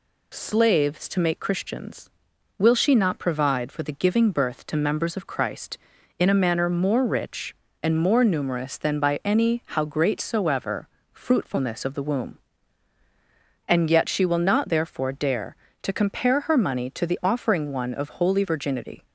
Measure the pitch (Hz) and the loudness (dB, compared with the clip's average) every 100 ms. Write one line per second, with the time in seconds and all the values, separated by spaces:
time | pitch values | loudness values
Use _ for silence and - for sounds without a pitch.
0 | _ _ _ - - 214 226 170 147 151 | _ _ _ -16 -2 2 4 4 2 -2
1 | - - 165 - - 190 - - - - | -6 0 0 0 -4 -4 -6 -10 -10 -14
2 | - _ _ _ _ _ 214 240 - 254 | -20 _ _ _ _ _ 2 4 4 4
3 | 185 - 185 151 147 131 123 - 147 143 | 4 0 -2 0 0 0 -4 -6 -8 0
4 | 180 233 226 151 127 123 - 151 147 151 | 0 4 2 2 -2 -4 -4 -2 0 0
5 | 165 196 - - 117 113 - - _ _ | -2 -4 -8 -4 -4 -4 -14 -16 _ _
6 | _ _ 185 196 180 175 175 175 185 233 | _ _ 2 4 2 2 0 0 2 2
7 | 254 131 120 - - - _ _ 165 160 | 2 -2 -4 -10 -12 -16 _ _ 0 2
8 | 175 233 233 160 135 123 135 - 151 147 | 4 4 4 2 -2 -4 -6 -4 -2 0
9 | 143 147 - 214 233 240 - - 151 156 | 0 0 0 2 2 0 -2 -2 -2 0
10 | 170 - - 220 175 135 107 101 - _ | 0 0 -4 -2 0 -2 -4 -8 -10 _
11 | _ - - 247 - 147 127 113 139 139 | _ -20 0 0 0 -2 -2 -4 -6 -4
12 | 143 139 85 - _ _ _ _ _ _ | -4 -4 -4 -12 _ _ _ _ _ _
13 | _ _ _ _ _ _ - 175 160 160 | _ _ _ _ _ _ 0 2 4 2
14 | - - 180 170 175 240 180 160 165 - | 2 -2 0 2 2 0 0 -2 -2 -4
15 | 131 139 143 120 95 - _ _ - - | -6 -2 -2 -2 -4 -14 _ _ -8 -2
16 | 202 - 247 277 285 302 165 127 127 - | -2 0 0 0 2 2 2 -2 -6 -4
17 | 165 170 185 240 - 180 147 135 123 123 | -4 0 0 0 0 0 -2 -4 -4 -4
18 | 143 - 175 196 196 160 143 131 - - | -8 -2 0 2 0 -2 -2 -4 -6 -16
19 | _ | _